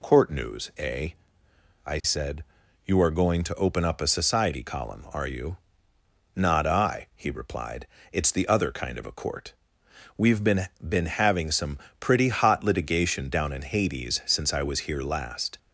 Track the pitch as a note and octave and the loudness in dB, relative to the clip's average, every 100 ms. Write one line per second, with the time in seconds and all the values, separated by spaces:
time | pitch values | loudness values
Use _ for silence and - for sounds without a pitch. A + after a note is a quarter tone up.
0 | - D3 G#2 D2 A1+ G#1 - - D2 B1 | 8 8 8 0 -6 -8 -12 -6 -6 -4
1 | D#2+ - _ _ _ _ _ _ C#2 D2+ | -6 -8 _ _ _ _ _ _ -8 -4
2 | - - D2 D2+ - _ _ _ - F#2+ | -2 -2 -4 -6 -12 _ _ _ 2 4
3 | F2 D#2+ F2 E2+ E2+ - F#2+ F2+ E2+ - | 4 4 2 2 -2 0 0 2 0 0
4 | D2 - - A2+ G2+ C2 - C#2 A1+ G1+ | -2 0 0 2 0 -2 -8 -8 -8 -10
5 | - D2 C2+ B1 C#2+ F#2 _ _ _ _ | -10 -6 -6 -6 -8 -8 _ _ _ _
6 | _ _ _ - F#2 D#2+ D#2 F#2 G#2 - | _ _ _ 0 2 2 2 2 0 -4
7 | - _ D2 A#1 - A#1+ A#1 A#1 - - | -14 _ -8 -8 -8 -8 -8 -10 -14 -20
8 | - F2 - F#2 - G#2+ D#2 - C2 A#1+ | -6 -2 0 0 2 2 2 -4 -8 -8
9 | G#1 - - - - _ _ _ _ - | -10 -8 -6 -6 -14 _ _ _ _ -20
10 | - - A2+ G#2+ G#2 F#2+ F#2 _ E2+ F2 | -16 2 2 4 2 2 -2 _ -2 0
11 | E2 - G#2+ F2 D#2 D2 D2+ C#2 - _ | 0 2 2 2 0 -2 -4 -6 -12 _
12 | - B2+ B2+ G#2+ A2+ G2+ - F#2+ C#2+ E2+ | 2 4 4 4 4 4 2 0 2 0
13 | F2 - C2+ D#2 D2+ C2+ - G#2 F#2+ C2 | 2 -2 -2 -2 -2 -4 -4 -2 -2 -4
14 | A#1+ - - - D#2 D2+ C#2+ C#2 - D2 | -4 -6 -2 -2 -2 -2 -2 -4 -4 -4
15 | C2 D#2 A#1+ A#1+ - - _ | -4 -4 -6 -8 -10 -10 _